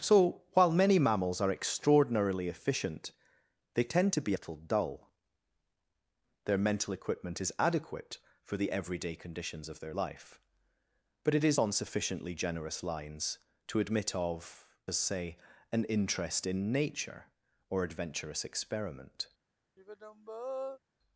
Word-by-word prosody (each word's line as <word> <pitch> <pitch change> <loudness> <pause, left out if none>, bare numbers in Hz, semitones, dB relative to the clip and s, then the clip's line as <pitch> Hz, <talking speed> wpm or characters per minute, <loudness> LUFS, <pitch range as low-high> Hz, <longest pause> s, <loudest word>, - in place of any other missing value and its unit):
So 195 -4 +7
while 180 -2 +8
many 190 +3 +7
mammals 95 - +3
are 95 -1 +3
extraordinarily 105 -8 +4
efficient, 85 -2 -3 0.6
they 120 - +4
tend 180 +10 +3
to 155 - +3
be 105 -8 0
little 85 -4 -4
dull. 80 +1 -2 1.3
Their 100 -1 +2
mental 105 +1 +1
equipment 90 +1 -5
is 95 - 0
adequate - - -1 0.2
for 100 - -5
the 100 0 -1
everyday 90 -2 -3
conditions 80 -2 -8
of 80 - -11
their 80 0 -9
life, - - -6 0.8
but 150 - +2
it 150 0 +4
is 150 -2 +6
on 105 -2 +3
sufficiently 90 -2 -1
generous 85 -2 -3
lines 75 -3 -4 0.3
to 110 - +1
admit 105 -1 0
of, 85 -2 -5
us - - +2
say, 90 -3 0 0.3
an 115 0 +1
interest 95 -6 +1
in 95 +3 -1
Nature 145 +2 -2 0.4
or 95 -1 +1
adventurous 85 -3 -4
experiment. 85 -12 -5
95 Hz, 125 wpm, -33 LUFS, 85-115 Hz, 1.3 s, while